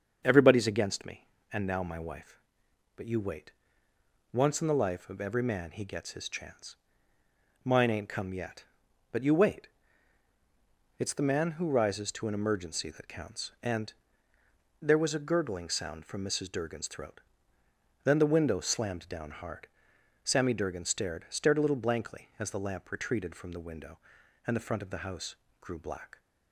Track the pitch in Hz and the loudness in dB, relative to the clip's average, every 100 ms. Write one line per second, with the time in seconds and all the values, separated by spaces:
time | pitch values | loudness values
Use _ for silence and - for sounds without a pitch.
0 | _ _ 131 135 135 127 110 104 101 - | _ _ 8 10 10 8 4 2 0 -2
1 | 92 92 _ _ _ 104 95 92 90 82 | -10 -16 _ _ _ -4 -2 -2 -2 -6
2 | 82 71 - - _ _ _ _ _ - | -8 -10 -16 -20 _ _ _ _ _ -14
3 | 104 113 101 78 - _ _ _ _ _ | -4 -2 -2 -6 -12 _ _ _ _ _
4 | _ _ _ 117 143 147 160 147 101 90 | _ _ _ 2 2 2 0 2 0 -2
5 | - 98 101 120 123 98 82 98 95 85 | -10 -6 -2 0 0 -2 -6 -10 -8 -8
6 | - - - - - - - - _ _ | -10 -12 -10 -10 -12 -18 -20 -20 _ _
7 | _ _ _ _ _ _ 127 127 120 107 | _ _ _ _ _ _ 2 4 6 2
8 | 104 - 95 92 82 - - _ _ _ | -4 -6 -4 -6 -8 -12 -20 _ _ _
9 | _ 117 135 156 202 - - _ _ _ | _ -2 2 4 4 2 -18 _ _ _
10 | _ _ _ _ _ _ _ _ _ _ | _ _ _ _ _ _ _ _ _ _
11 | 127 - 143 139 170 156 175 131 107 98 | -4 0 2 2 0 -2 2 4 4 2
12 | 101 - 110 104 104 104 87 80 80 - | -6 -4 -4 0 0 0 -2 -8 -8 -12
13 | - - 82 - - _ 120 110 110 - | -14 -12 -12 -10 -12 _ -2 -2 -4 -12
14 | _ _ _ _ _ _ _ _ 151 156 | _ _ _ _ _ _ _ _ 4 4
15 | 156 151 147 170 143 92 85 - 78 80 | 4 -2 0 0 2 -4 -4 -6 -6 -10
16 | - 104 98 - 92 95 82 76 - - | -8 -6 -4 -4 -4 -6 -6 -8 -10 -10
17 | 73 - _ _ _ _ _ _ _ _ | -12 -14 _ _ _ _ _ _ _ _
18 | 135 151 151 160 147 92 - - 104 87 | 2 4 6 6 4 0 -2 -2 -2 -6
19 | - 85 78 - 85 76 - _ _ _ | -8 -10 -10 -10 -10 -12 -16 _ _ _
20 | _ _ - 135 127 104 95 87 87 - | _ _ 0 2 2 2 0 -2 -6 -2
21 | 98 82 - - 156 147 147 139 110 117 | -2 -4 -8 0 2 4 2 2 0 0
22 | - - - - 104 101 98 92 - 101 | -4 -14 -20 -8 -6 -4 -4 -6 -8 -8
23 | - 117 90 - 90 85 82 80 73 - | -2 -2 -2 -10 -10 -10 -10 -12 -14 -18
24 | _ - _ _ - 117 - 110 98 92 | _ -20 _ _ -4 -4 -2 -6 -4 -8
25 | 95 87 - - _ _ - 82 78 71 | -8 -8 -10 -12 _ _ -12 -10 -8 -10
26 | - - _ _ _ | -12 -20 _ _ _